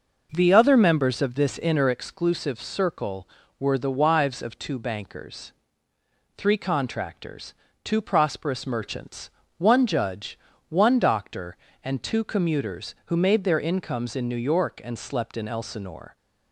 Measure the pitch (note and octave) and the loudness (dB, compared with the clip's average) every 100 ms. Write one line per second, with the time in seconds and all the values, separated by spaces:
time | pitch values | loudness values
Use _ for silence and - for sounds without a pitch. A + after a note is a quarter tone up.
0 | _ _ _ D#3+ F3+ G3 A#3+ C4 F#3 D#3 | _ _ _ 2 6 8 8 6 6 4
1 | C3 B2 C3+ B2+ C#3+ - E3 D#3 C3+ B2 | 0 0 -4 0 -2 0 0 2 2 0
2 | - - E3+ E3+ D3+ A#2+ - - F#3 - | -8 -4 -2 -2 -4 -6 -8 -2 -2 -2
3 | A2 F#2+ F#2 - _ _ C#3 C3+ C3+ C3 | -6 -6 -12 -20 _ _ 0 0 0 2
4 | D3+ D#3+ C#3+ B2+ A#2+ - - C3 A#2+ G#2+ | 2 4 0 -2 -10 -10 -8 -6 -4 -6
5 | G2+ - - - - _ _ _ _ _ | -8 -12 -12 -14 -18 _ _ _ _ _
6 | _ _ _ - G3+ G#3 - D3+ B2+ - | _ _ _ -2 0 2 2 0 0 -4
7 | F2 - - - - _ _ _ - A3 | -6 -8 -14 -14 -18 _ _ _ -4 -4
8 | G#3+ E3+ D3+ - D3 B2+ - A#2+ G#2+ - | 2 2 2 -2 -6 -4 -4 -6 -6 -10
9 | - - - _ _ _ F#3 B3+ B3 D3 | -12 -16 -18 _ _ _ 2 4 4 2
10 | G2 F#2+ - - _ _ _ D#3+ A3 C4 | 0 -4 -12 -16 _ _ _ 2 4 4
11 | E3 A2 - G#2 F2 - _ _ C3+ C3+ | 2 2 -4 -10 -10 -14 _ _ -6 -6
12 | - A3 A3 G#3 E3+ D3+ A2 F2 - - | -2 -2 0 0 0 0 -2 -8 -12 -18
13 | _ E3+ F#3 G#3+ F#3 D#3+ D#3 F#3 - B2 | _ 0 4 2 2 0 0 -4 -2 -4
14 | A#2+ C3 A#2+ A#2+ B2 E3+ C3+ - A#2 A#2+ | -2 -2 -2 -2 0 0 0 -6 -10 -10
15 | - C3 A2+ A#2 G#2+ A2+ - A2 G2 D#2 | -4 -4 -4 -6 -6 -6 -6 -8 -10 -12
16 | - _ _ _ _ | -16 _ _ _ _